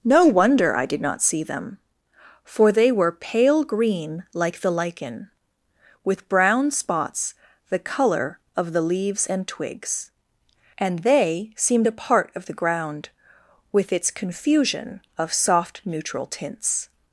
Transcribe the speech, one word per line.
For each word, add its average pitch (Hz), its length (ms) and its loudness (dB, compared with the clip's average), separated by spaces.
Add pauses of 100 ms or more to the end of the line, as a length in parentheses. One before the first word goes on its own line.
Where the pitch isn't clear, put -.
No 302 220 6
wonder 196 500 4
I 127 120 -2
did 147 120 -4
not - 220 -4
see 156 220 -2
them; 156 340 -10 (680)
for 214 280 4
they 220 200 4
were 180 200 2
pale 269 520 2
green 185 600 -2 (100)
like 170 280 -4
the 185 100 0
lichen, 170 580 -6 (760)
with 190 240 -4
brown 214 440 2
spots - 640 -4 (340)
the 190 80 -2
color - 640 -2 (180)
of 170 160 -4
the 165 80 0
leaves 190 460 -2
and 190 200 -4
twigs, - 600 -10 (680)
and 180 200 -2
they 208 560 2
seemed 233 320 2
a 220 60 2
part 220 420 0
of 180 120 -10
the - 100 -10
ground, 160 540 -4 (640)
with 196 180 2
its 175 180 -2
confusion 208 920 -2 (160)
of 160 160 -4
soft - 520 0
neutral 156 420 -6
tints. - 600 -8 (260)